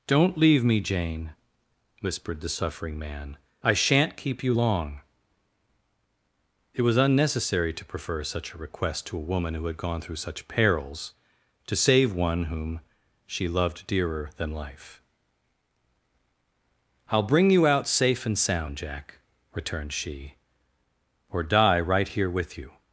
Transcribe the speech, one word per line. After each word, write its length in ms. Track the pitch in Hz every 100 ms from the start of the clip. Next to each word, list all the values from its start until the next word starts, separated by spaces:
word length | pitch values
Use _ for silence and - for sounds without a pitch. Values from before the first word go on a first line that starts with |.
| -
"Don't 300 | 143 180 160
leave 260 | 156 147
me, 160 | 117 110
Jane," 540 | 90 92 85 80 80 - _ _ _ _ _ _
whispered 400 | 98 - - 80
the 80 | 82
suffering 480 | - 85 - 82 76
man, 400 | 76 73 71 71 _ _
"I 100 | 123
shan't 440 | 107 - 139 170 -
keep 260 | 139 123
you 120 | 127
long." 480 | 117 117 95 76 71 _ _ _ _ _ _ _ _ _ _ _ _ _ _ _ _ _
It 100 | -
was 140 | 120 117
unnecessary 760 | 135 135 147 120 - 92 82
to 120 | 78
prefer 380 | - 82 - 80
such 320 | 76 85 -
a 40 | 80
request 460 | 78 - 87 76 -
to 100 | 85
a 140 | 78
woman 240 | 92 85
who 120 | 80 82
had 100 | 78
gone 240 | 90 82
through 140 | -
such 320 | 82 - - -
perils 680 | - 110 82 69 78 - _ _ _ _ _ -
to 80 |
save 380 | 95 - 131 127
one 320 | 90 85 85
whom, 360 | 80 80 78 82 _ _ _ _ _
she 220 | - 90
loved 380 | 87 87 85 -
dearer 440 | 98 87 78 73 -
than 180 | 78
life. 480 | 78 73 71 - - _ _ _ _ _ _ _ _ _ _ _ _ _ _ _ _ _ _ _ _ _
"I'll 140 | 110
bring 280 | 104 151 190
you 160 | 185 156
out 200 | 143 -
safe 380 | - 127 120
and 140 | 117 104
sound, 380 | - 87 76 73
Jack," 420 | 78 71 - _ _ _ _
returned 400 | - - 82 73
she, 420 | - 82 69 71 _ _ _ _ _ _ _ _ _ _
"or 140 | 90
die 380 | 80 107 107 87
right 260 | 85 95 98
here 240 | - 95
with 260 | 90 85 -
you." 180 | - _ _